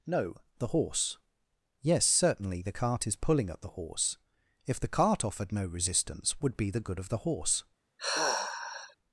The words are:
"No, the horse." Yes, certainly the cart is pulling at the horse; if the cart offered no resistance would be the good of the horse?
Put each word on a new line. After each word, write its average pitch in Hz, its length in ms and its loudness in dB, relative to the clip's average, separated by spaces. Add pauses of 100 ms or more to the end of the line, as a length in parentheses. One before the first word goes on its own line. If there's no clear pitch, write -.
"No, 147 260 0 (240)
the - 160 -2
horse." - 460 0 (640)
Yes, 143 260 4
certainly 98 560 2
the 98 80 -4
cart 120 360 0
is 110 120 -2
pulling 135 320 2
at - 100 -10
the - 160 -12
horse; - 400 -4 (500)
if 131 140 -2
the - 80 0
cart 190 380 2
offered 101 260 -4
no 101 140 0
resistance - 760 -2
would 135 140 0
be 104 140 0
the 113 100 -2
good 95 200 -6
of 92 100 -10
the 120 180 -2
horse? - 380 0 (1500)